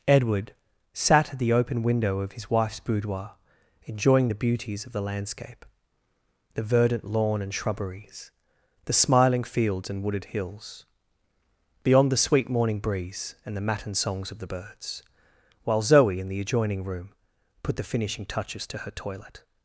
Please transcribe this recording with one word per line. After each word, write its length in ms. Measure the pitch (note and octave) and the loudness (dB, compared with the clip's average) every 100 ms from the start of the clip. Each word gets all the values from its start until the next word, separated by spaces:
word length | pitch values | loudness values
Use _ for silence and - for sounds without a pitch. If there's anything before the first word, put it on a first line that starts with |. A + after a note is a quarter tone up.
| - | 6
Edward 480 | C#3 A#2 G2+ G#2+ - _ _ _ | 4 6 0 -2 -16 _ _ _
sat 400 | - - D3+ D3+ | -6 4 4 4
at 60 | B2+ | -2
the 140 | A#2 | 2
open 300 | A#2 A#2+ A#2+ | 2 2 0
window 380 | A#2 A#2+ G#2+ F#2+ | 0 2 0 -2
of 120 | G2 | -4
his 180 | - G#2 | -8 0
wife's 300 | A2+ A2 - | 0 0 -4
boudoir 560 | - G#2+ G#2 F#2+ G2+ - _ _ _ _ | -2 -2 -2 -6 -8 -18 _ _ _ _
enjoying 460 | - G#2+ C3+ C3 B2 | -12 0 4 4 4
the 80 | G#2 | 0
beauties 500 | A#2+ A#2 - G2+ - | 0 0 -4 -8 -6
of 60 | |
the 100 | A2+ | -6
landscape 640 | G2+ G2+ G2+ - - - - _ _ _ _ _ _ _ _ | -4 -4 -6 -10 -14 -16 -20 _ _ _ _ _ _ _ _
the 100 | - | -8
verdant 400 | G#2+ A#2+ A#2+ A#2+ | 2 4 4 2
lawn 380 | G#2 A2 G#2+ G#2+ | -2 0 2 0
and 120 | G2 | -2
shrubberies, 760 | - A#2 G#2+ G2 F#2+ G2+ - - _ _ _ _ _ - | -4 -4 -4 -6 -8 -16 -20 -20 _ _ _ _ _ -2
the 80 | |
smiling 500 | A#2 - B2+ B2+ B2+ | 0 4 6 6 2
fields 460 | A#2+ - A2 F#2+ - | -2 0 0 0 -6
and 140 | G2 | -4
wooded 220 | G2+ G2+ - | -2 -4 -4
hills 600 | A2 F2+ G#2 - - _ _ _ _ _ _ _ _ _ _ | -6 -6 -10 -16 -20 _ _ _ _ _ _ _ _ _ _
beyond 300 | B2+ C3 C#3 | 4 6 6
the 60 | B2+ | 2
sweet 300 | - C#3 B2 | 2 2 2
morning 320 | A#2+ A#2 G#2 | 0 0 0
breeze 540 | G#2+ G2 F2+ G2 - - | -2 -4 -6 -10 -14 -12
and 140 | - G2+ | -8 -4
the 40 | |
matin 320 | G#2 A2 - | -4 -4 -4
songs 360 | G2 A2 F#2+ F#2+ | -4 -4 -4 -8
of 100 | G#2+ | -10
the 80 | F#2+ | -8
birds, 560 | F2+ G2 - - - _ _ _ _ _ _ | -10 -10 -16 -14 -14 _ _ _ _ _ _
while 180 | - A2 | -2 -2
Zoe 380 | A2 D3 A#2 F#2 | 6 8 8 0
in 80 | F#2+ | -4
the 120 | G2 | -4
adjoining 440 | G2+ A#2+ G#2+ G2 | -2 0 0 -2
room 280 | F#2+ F2+ F#2+ _ _ _ _ _ | -4 -8 -10 _ _ _ _ _
put 140 | - - | -6 -6
the 80 | |
finishing 420 | G#2 A#2 G#2 - G2+ | -4 -2 -2 -6 -6
touches 400 | - G2 G2+ - | -6 -6 -10 -10
to 100 | G#2+ | -10
her 120 | - | -10
toilet. 560 | - G2+ G2 - - _ _ | -8 -8 -10 -14 -20 _ _